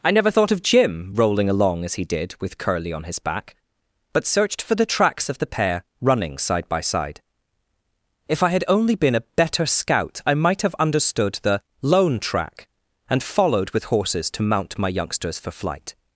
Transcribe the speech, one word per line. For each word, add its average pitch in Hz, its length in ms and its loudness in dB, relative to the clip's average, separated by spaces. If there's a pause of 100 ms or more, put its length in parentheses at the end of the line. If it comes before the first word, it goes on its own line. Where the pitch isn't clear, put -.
I 156 60 4
never 208 220 4
thought 214 220 4
of 190 120 0
Jim 98 520 2
rolling 104 340 4
along 95 360 2
as 87 100 -6
he 92 100 -4
did 85 340 -4
with - 200 -8
Curly 85 340 -2
on 80 120 -8
his 85 140 -10
back, - 380 -6 (560)
but 160 140 -2
searched - 340 -2
for - 140 -2
the 220 120 2
tracks - 420 0
of 135 100 -6
the - 80 -4
pair 90 360 -2 (200)
running 104 340 2
side 87 320 -2
by 80 140 -2
side. 73 400 -4 (1040)
If 160 140 0
I 175 80 2
had 180 180 0
only 220 260 4
been 139 200 2
a 113 80 0 (140)
better 165 280 0
scout - 600 -2
I 143 80 2
might 170 280 0
have 190 160 -2
understood 147 640 0
the 101 180 2 (200)
lone 156 380 2
track, - 480 -6 (420)
and 131 140 0
followed 123 480 0
with 107 140 -2
horses 95 460 -2
to - 120 -6
mount 104 360 -2
my 98 100 0
youngsters 87 500 -4
for - 140 -10
flight. - 440 -10 (180)